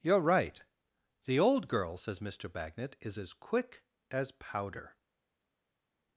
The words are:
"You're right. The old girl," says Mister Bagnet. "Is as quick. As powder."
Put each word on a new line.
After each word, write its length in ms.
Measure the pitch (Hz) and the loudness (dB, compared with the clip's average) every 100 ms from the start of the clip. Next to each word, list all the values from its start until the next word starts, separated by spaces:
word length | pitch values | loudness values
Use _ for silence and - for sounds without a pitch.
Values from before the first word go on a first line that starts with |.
"You're 180 | 156 196 | 4 4
right. 420 | 156 180 87 - - _ _ _ _ _ | 6 4 2 -6 -20 _ _ _ _ _
The 140 | - 131 | 0 4
old 280 | 123 269 147 | 6 4 2
girl," 280 | 117 87 | -2 -2
says 260 | 85 - 92 | -6 -8 -6
Mister 280 | 104 - 92 | -6 -8 -8
Bagnet. 460 | 87 80 95 127 - | -6 -6 -6 -10 -8
"Is 160 | 113 104 | -10 -8
as 160 | 92 | -10
quick. 500 | - - 240 247 - _ _ _ | -14 -2 -2 -2 -14 _ _ _
As 220 | 131 135 | -6 -6
powder." 640 | _ - 104 101 - - _ _ _ _ _ _ _ _ _ _ _ _ | _ -8 -6 -6 -8 -14 _ _ _ _ _ _ _ _ _ _ _ _